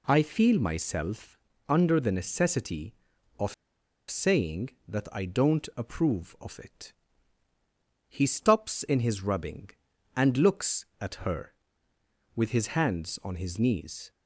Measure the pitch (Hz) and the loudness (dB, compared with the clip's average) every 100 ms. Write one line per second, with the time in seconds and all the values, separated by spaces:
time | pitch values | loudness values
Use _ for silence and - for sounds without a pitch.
0 | - 147 151 - 233 208 92 80 - 85 | 4 4 4 4 4 4 2 -2 -4 -4
1 | 80 113 - _ _ _ - 151 175 165 | -4 -6 -12 _ _ _ 0 2 4 4
2 | 120 92 - - 170 - - 80 78 _ | 2 -2 -4 0 0 0 -4 -8 -8 _
3 | _ _ _ - 101 - _ _ _ _ | _ _ _ -6 -6 -6 _ _ _ _
4 | - - 190 185 82 82 123 _ - 104 | -12 -2 2 2 0 -4 -8 _ -8 -8
5 | - 107 92 98 143 156 - - 117 - | -6 -8 -4 2 4 2 -2 -10 -10 0
6 | 160 101 82 - - - - _ - _ | 0 0 -6 -16 -16 -14 -20 _ -20 _
7 | _ _ _ _ _ _ _ _ _ _ | _ _ _ _ _ _ _ _ _ _
8 | _ - 139 - - 220 - - - 139 | _ -2 -2 2 4 4 2 -10 -2 0
9 | 117 101 98 95 78 - 98 _ _ _ | 0 -2 -2 -2 -2 -10 -16 _ _ _
10 | _ - 135 127 190 190 - - - _ | _ 2 2 6 2 2 -8 -8 -10 _
11 | 101 - 101 76 - _ _ _ _ _ | -10 -6 -4 -4 -8 _ _ _ _ _
12 | _ _ _ - 113 120 110 165 151 87 | _ _ _ -4 0 0 0 0 0 0
13 | 80 - 101 85 90 95 123 95 - - | -6 -10 -8 -6 -6 0 2 2 -4 -16
14 | - _ | -18 _